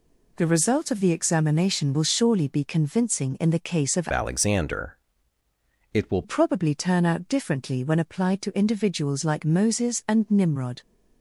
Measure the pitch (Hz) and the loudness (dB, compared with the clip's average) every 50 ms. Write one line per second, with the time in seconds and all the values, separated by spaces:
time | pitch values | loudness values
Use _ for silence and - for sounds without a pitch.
0 | _ _ _ _ _ _ _ - 175 160 170 165 - 226 247 302 330 - 247 202 | _ _ _ _ _ _ _ -2 2 2 2 2 4 2 2 0 0 -2 -2 2
1 | 196 180 165 165 - - 175 160 156 156 151 160 180 196 - - 151 139 135 151 | 2 2 2 2 0 0 2 2 4 4 4 4 2 2 0 0 -2 0 0 0
2 | 160 - - - 233 233 233 190 147 135 - 151 139 - - 165 151 143 - 233 | 0 0 0 2 2 2 2 2 0 0 -2 -4 -4 0 0 0 0 2 0 -2
3 | 240 220 - - 143 131 156 - 156 165 160 165 _ - 180 165 143 135 - 180 | 0 0 -2 -4 -2 -4 -2 0 0 0 0 0 _ -2 -2 -2 0 0 -2 -2
4 | 165 160 135 123 110 - 64 - - 104 104 95 78 65 - 52 - - - _ | -2 -2 -2 -2 -2 -4 -4 -2 0 2 2 0 0 -2 -4 -8 -8 -10 -14 _
5 | _ _ _ _ _ _ _ _ _ _ _ _ _ _ _ _ _ _ - 107 | _ _ _ _ _ _ _ _ _ _ _ _ _ _ _ _ _ _ -2 -2
6 | 98 _ 104 92 - - - - 330 320 294 185 170 151 147 - - 180 185 175 | -2 _ -2 -2 -2 -4 0 0 2 2 2 0 0 -2 -2 -2 0 0 2 2
7 | 175 170 165 170 180 _ 269 277 - - 156 135 - - 135 127 127 147 160 165 | 2 2 0 -2 -4 _ -4 -4 -2 -2 -4 -4 -4 -4 -4 -4 -2 0 0 0
8 | 165 _ - - 185 180 196 196 - 202 - 196 202 214 233 196 220 202 170 - | 0 _ -4 -4 -2 -2 -2 -2 -4 -6 -2 0 0 0 0 0 -2 -2 -2 -2
9 | 151 143 139 143 165 160 151 151 - 151 160 180 208 226 220 - 240 240 233 - | -2 -2 -2 -2 -2 -2 -2 0 0 0 2 2 2 0 0 0 -2 -2 -4 -4
10 | _ - 214 226 208 _ 208 202 190 165 147 131 127 123 123 - - _ _ _ | _ 0 0 0 2 _ 2 2 2 2 0 -2 -4 -6 -8 -10 -16 _ _ _
11 | _ _ _ _ | _ _ _ _